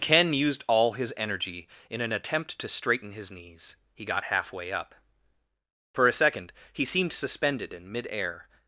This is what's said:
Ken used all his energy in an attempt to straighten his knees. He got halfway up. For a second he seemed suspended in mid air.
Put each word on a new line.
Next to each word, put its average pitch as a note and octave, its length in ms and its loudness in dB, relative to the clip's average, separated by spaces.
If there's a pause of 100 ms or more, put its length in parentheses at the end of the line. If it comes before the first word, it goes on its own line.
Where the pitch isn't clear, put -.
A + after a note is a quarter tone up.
Ken E3 320 6
used C#3+ 340 2
all A2+ 260 6
his A#2+ 220 -4
energy G2 520 -4 (220)
in A2+ 120 -6
an A2+ 100 -2
attempt D#3 480 -4
to C3 80 -6
straighten G#2+ 460 -2
his G2+ 180 -10
knees. E2+ 440 -16 (180)
He G#2+ 120 -12
got G2 200 0
halfway F2+ 480 -2
up. F2+ 240 -4 (960)
For B2+ 140 6
a A#2+ 60 6
second A2 400 2 (200)
he C#3+ 120 0
seemed F3+ 280 0
suspended C3 600 -2
in F2+ 180 -12
mid A#2 180 -6
air. F2+ 400 -6 (180)